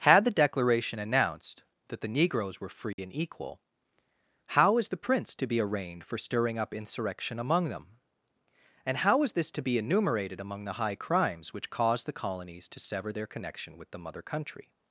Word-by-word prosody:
Had 200 - +10
the 245 - +4
Declaration 125 - +3
announced 105 - +1 0.3
that - - -9
the - - -3
negroes 110 - +1
were - - -8
free 100 -2 -8
and 95 - -13
equal, 160 +3 -6 0.9
how 205 +5 +6
is 230 - +1
the 190 - -4
prince 255 +8 0
to 130 - -2
be 120 -2 0
arraigned 95 -6 -3
for 115 - -6
stirring 115 0 0
up 110 - -3
insurrection 105 +1 -4
among 160 +8 +2
them? 110 0 -11 0.8
And 130 0 -1
how 205 - +5
is 280 -7 +1
this 165 -2 0
to 150 - -4
be 130 -2 +1
enumerated 115 - +1
among 100 +1 -8
the 100 - -5
high 110 -1 -2
crimes 80 -4 0
which - - -7
caused 115 0 +1
the - - -4
Colonies 90 -2 -7
to - - -7
sever 105 +1 +1
their 110 0 -5
connection - - -9
with - - -17
the - - -11
mother 80 -2 -11
country? 150 0 -8
115 Hz, 190 wpm, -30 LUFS, 100-150 Hz, 0.9 s, Had